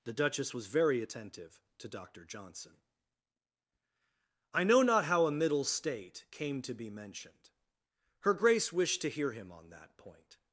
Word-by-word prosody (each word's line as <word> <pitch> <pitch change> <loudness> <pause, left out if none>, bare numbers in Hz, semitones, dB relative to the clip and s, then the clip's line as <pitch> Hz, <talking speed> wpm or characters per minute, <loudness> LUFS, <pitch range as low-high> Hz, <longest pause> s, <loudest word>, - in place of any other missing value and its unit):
The 115 - -10
duchess 145 +1 -2
was 120 -3 -9
very 135 0 +1
attentive 110 -2 -13 0.2
to - - -14
Doctor - - -15
Johnson. - - -15 1.8
I 170 - +2
know 235 +7 +7
not 230 -4 +4
how 170 -2 +3
a - - -1
middle 150 -2 0
state 90 -6 -4
came 140 -3 -6
to 125 - -8
be 115 -1 -12
mentioned. 105 -2 -16 0.7
Her 205 - +3
grace 225 -2 +3
wished 180 0 +1
to 155 - -2
hear 145 -3 -4
him 105 -5 -15
on 85 -1 -22
that 85 -2 -23
point. - - -24
145 Hz, 160 wpm, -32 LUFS, 115-170 Hz, 1.8 s, know